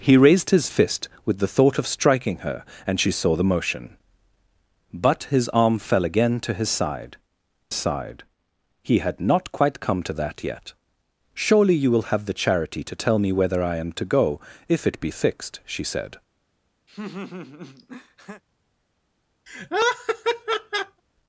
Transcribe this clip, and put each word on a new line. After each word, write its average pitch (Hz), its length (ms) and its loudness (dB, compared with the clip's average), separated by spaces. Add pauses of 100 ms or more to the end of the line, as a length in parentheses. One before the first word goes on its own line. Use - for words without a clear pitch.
He 135 160 8
raised 151 320 8
his 185 180 4
fist - 420 0 (160)
with 101 120 0
the 98 100 0
thought 135 300 4
of 131 80 -2
striking 127 520 0
her, 71 260 -8 (240)
and 95 120 -2
she 95 120 0
saw 85 240 0
the 82 80 0
motion. 85 540 -2 (920)
But 110 340 0
his 127 240 0
arm 113 280 2
fell 101 260 0
again 113 360 0
to 113 160 -4
his 107 140 -4
side - 480 -6 (560)
side. 67 500 -6 (600)
He 110 160 2
had 85 200 -4
not 135 300 0
quite 143 300 0
come 92 240 -2
to 85 100 -6
that 76 300 -6
yet. - 300 -10 (600)
"Surely 202 400 4
you 139 160 2
will 113 240 2
have 104 120 -2
the - 140 -6
charity 87 440 0
to - 120 -10
tell 113 220 0
me 101 140 0
whether 92 280 2
I 87 180 -2
am 85 160 -6
to 98 120 -6
go, 95 340 0 (280)
if 165 180 -2
it - 160 -2
be 80 80 -4
fixed," - 560 -4
she - 160 -10
said. 55 360 -8 (4000)